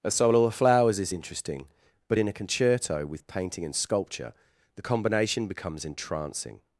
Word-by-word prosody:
A - - -1
solo 115 0 +6
of 115 -2 -1
flowers 120 -2 +5
is 95 - -2
interesting, 75 -5 -7 0.4
but 110 -1 +2
in 110 -1 +3
a - - -4
concerto 100 - +1
with 75 +1 -12
painting 90 -2 -6
and 75 -4 -8
sculpture - - -2 0.4
the - - -15
combination 110 -1 0
becomes 85 -4 -8
entrancing. 75 0 -7
100 Hz, 160 wpm, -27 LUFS, 80-115 Hz, 0.4 s, solo